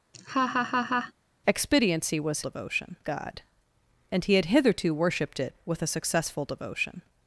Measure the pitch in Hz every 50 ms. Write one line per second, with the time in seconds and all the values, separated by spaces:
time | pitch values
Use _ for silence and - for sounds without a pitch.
0 | _ _ _ - - - - 269 262 254 - 254 247 - - 247 240 - 247 247
1 | 247 - _ _ _ _ _ _ _ 202 202 - - - 294 285 233 190 165 156
2 | - - 165 156 147 156 151 - - 139 - 131 101 - - - - - 175 _
3 | _ - 143 - - - - - - _ _ _ _ _ _ _ _ _ _ _
4 | _ _ - 185 - - 196 170 147 160 214 311 262 240 185 - - 170 156 147
5 | 165 180 - - 151 - - - 135 123 - _ _ - 165 - 165 151 - 160
6 | - - - 165 156 - - 156 143 - 139 - - 104 101 - - - - 180
7 | _ _ _ _ _